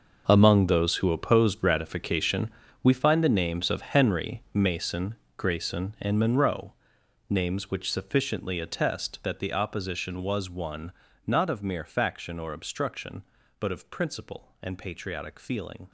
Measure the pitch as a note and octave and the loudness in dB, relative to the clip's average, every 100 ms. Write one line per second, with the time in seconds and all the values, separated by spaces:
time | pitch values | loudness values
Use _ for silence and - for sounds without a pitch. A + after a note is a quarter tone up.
0 | _ _ - G2+ G#2+ G#2 F#2 F2 E2+ - | _ _ 6 10 10 8 6 4 2 0
1 | F#2 E2 - A2+ A2 F#2+ F#2 D#2+ D#2+ F2 | 0 -2 4 4 4 2 2 2 -2 -8
2 | - E2 - G2 G#2+ - - _ C3 B2+ | -4 -2 0 -2 -4 -8 -20 _ 2 4
3 | D3+ D#3+ D#3+ G2+ E2+ E2+ - F#2+ - C#3+ | 2 4 4 2 2 -2 -2 -4 2 4
4 | B2+ E2+ - - - G#2 F#2+ E2 - F2 | 4 2 -2 -10 -2 2 2 2 -4 -4
5 | F#2+ A2+ _ - F#2+ E2+ - F2+ G2 - | -4 -6 _ -4 -2 -2 -4 -4 -6 -4
6 | G2+ G#2 A2+ B2 C3+ - - _ _ _ | -2 2 2 2 0 -2 -10 _ _ _
7 | _ _ _ G2+ F2+ F#2+ - F#2+ - - | _ _ _ 0 0 -2 -4 -6 -4 -6
8 | - C#3 - G2 F#2 F2+ E2 - C#3+ - | -2 -4 -2 -6 -4 -6 -6 -4 -4 -2
9 | - - F#2+ F2+ G2 F2+ G#2+ G#2+ F#2 F2 | -10 -6 -8 -4 -4 -2 -4 -4 -6 -6
10 | - F#2 F#2 G2+ F#2 F2 E2 D#2 E2+ - | -6 -6 -4 -4 -4 -8 -8 -8 -12 -14
11 | _ _ - C3 F3 A2+ G2+ F2 D2+ - | _ _ -2 -2 0 -4 -4 -4 -4 -2
12 | G#2 - - E2+ E2 D2+ - - C#3+ - | -2 -4 -10 -8 -8 -8 -10 -6 -6 -6
13 | - G2 - _ _ _ G2+ F2 - - | -12 -14 -16 _ _ _ -6 -6 -10 -8
14 | E3 - - - - _ F#2 F#2 F#2 D#2+ | -6 -6 -12 -16 -16 _ -10 -8 -10 -10
15 | G2 D#2+ D#2 - - A#2+ E2+ E2 F#2 | -8 -8 -10 -14 -8 -6 -6 -14 -16